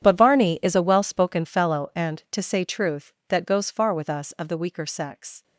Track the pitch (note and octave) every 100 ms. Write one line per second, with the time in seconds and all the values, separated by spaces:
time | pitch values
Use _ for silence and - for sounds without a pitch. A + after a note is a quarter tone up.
0 | G#3 F3+ A#3+ C#4 F#3+ E3 F#3 F#3 F3 F#3+
1 | G3+ - F3+ F3 E3 F#3+ F3 D3+ C#3+ -
2 | E3 D#3 _ - - G3 F3+ - F#3+ D3
3 | - _ _ F3+ F3 G3+ G3 - A3 E3
4 | D3+ D3 C#3+ - D#3+ E3 F3 - D3+ -
5 | D3 - - - _